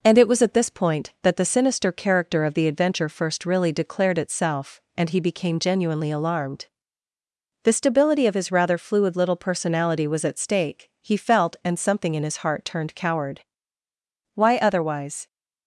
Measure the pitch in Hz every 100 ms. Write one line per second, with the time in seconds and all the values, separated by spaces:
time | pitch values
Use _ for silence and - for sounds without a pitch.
0 | 220 226 240 240 226 233 233 - 175 151
1 | - _ 185 170 180 247 262 - - -
2 | 208 185 170 165 156 151 160 147 180 -
3 | 156 - 160 - 170 185 175 151 156 -
4 | 190 170 - - 170 143 135 - _ -
5 | 165 180 170 - 175 165 180 190 170 156
6 | 151 147 160 170 139 139 - _ _ _
7 | _ _ _ _ _ _ 220 226 277 247
8 | 302 294 233 196 180 180 175 175 - 208
9 | 196 180 180 175 - 175 175 165 170 160
10 | 151 156 - - - 202 151 - _ _
11 | - 208 - 226 170 - 180 175 - 202
12 | 175 156 151 - 160 147 - 170 156 -
13 | 175 165 139 139 _ _ _ _ _ _
14 | _ _ _ - 220 247 214 185 156 147
15 | 143 - - _ _ _